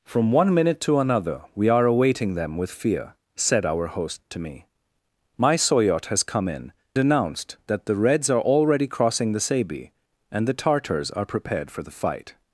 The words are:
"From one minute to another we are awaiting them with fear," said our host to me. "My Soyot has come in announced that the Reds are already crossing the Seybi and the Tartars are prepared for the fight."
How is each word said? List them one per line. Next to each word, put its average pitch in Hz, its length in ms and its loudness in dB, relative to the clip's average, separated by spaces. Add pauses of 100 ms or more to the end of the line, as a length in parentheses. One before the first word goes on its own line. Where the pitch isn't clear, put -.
"From 113 280 0
one 180 220 4
minute 165 280 2
to 147 180 2
another 101 420 0 (140)
we 104 140 2
are 120 160 4
awaiting 120 480 2
them 80 240 -4
with 90 120 -4
fear," - 460 -4 (200)
said 104 300 0
our 85 220 -2
host 82 420 -6
to - 100 -10
me. 78 280 -12 (720)
"My 139 180 4
Soyot 107 520 2
has - 160 -2
come 95 240 -2
in 67 260 -8 (240)
announced 131 580 0 (100)
that 104 200 -2
the 107 100 0
Reds 135 340 2
are 120 100 2
already 143 480 2
crossing 117 440 0
the 107 80 -2
Seybi 87 520 -4 (400)
and 110 160 0
the 135 60 -2
Tartars 131 560 0
are 101 160 -4
prepared 76 440 -4
for - 120 -10
the 78 80 -12
fight." - 440 -6 (200)